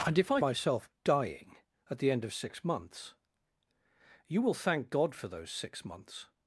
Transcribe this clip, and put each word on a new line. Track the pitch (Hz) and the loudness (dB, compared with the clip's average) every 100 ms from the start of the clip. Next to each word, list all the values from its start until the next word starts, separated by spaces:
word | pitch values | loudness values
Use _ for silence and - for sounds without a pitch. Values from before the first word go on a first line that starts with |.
"And | - 160 | 4 4
if | 190 | 4
I | 277 | 4
myself | 139 120 160 120 - _ | 4 2 0 0 -4 _
dying | - 143 107 71 - - _ _ _ | 2 4 2 -6 -18 -20 _ _ _
at | 131 | 0
the | 135 | 0
end | 127 | 0
of | 110 | -2
six | - - - | -8 -10 -6
months'?" | 170 135 85 - - _ _ _ _ _ _ _ _ _ - - _ | -4 -4 -6 -16 -18 _ _ _ _ _ _ _ _ _ -20 -20 _
"You | 175 | 0
will | 240 | 2
thank | 165 - 160 123 | 2 0 0 0
God | 143 156 | 2 2
for | - 104 | 0 -10
those | 87 82 | -10 -10
six | - - - | -10 -10 -10
months. | 95 - - - - _ | -12 -14 -16 -18 -18 _